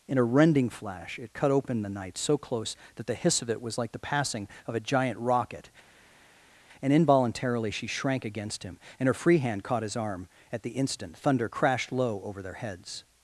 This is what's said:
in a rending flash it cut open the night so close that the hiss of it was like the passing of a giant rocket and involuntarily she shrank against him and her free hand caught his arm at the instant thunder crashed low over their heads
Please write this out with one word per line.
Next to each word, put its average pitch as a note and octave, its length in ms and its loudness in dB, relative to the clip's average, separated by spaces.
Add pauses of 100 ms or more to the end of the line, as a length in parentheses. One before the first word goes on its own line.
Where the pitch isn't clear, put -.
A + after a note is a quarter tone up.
in C3+ 100 2
a B2+ 60 6
rending C3+ 460 6
flash F#2 500 -10
it A#2+ 140 -14
cut C#3+ 180 2
open C3 320 0
the G2+ 60 -4
night G2 280 -10
so D3 200 0
close A2+ 380 -6 (200)
that A#2 120 -10
the A2+ 80 -2
hiss - 260 0
of A#2 80 -6
it A2 120 -2
was A#2+ 160 -6
like A#2 140 -4
the - 80 -10
passing B2+ 480 -2 (180)
of A#2 100 -6
a A2+ 40 0
giant B2 400 0
rocket B2 500 -2 (1120)
and C#3 100 4
involuntarily B2+ 800 4
she - 160 -6
shrank C3 380 -2
against G#2 400 -8
him F2 120 -12 (220)
and C3 80 0
her B2+ 80 6
free E3+ 240 4
hand A#2 240 -2
caught A2+ 220 -2
his G#2+ 120 -6
arm G2+ 320 -6 (240)
at A#2 120 -6
the B2 60 -6
instant A2 460 -4
thunder B2 320 2
crashed C3 440 0
low B2 320 0
over G2 180 -8
their F#2 120 -10
heads F2+ 500 -12 (200)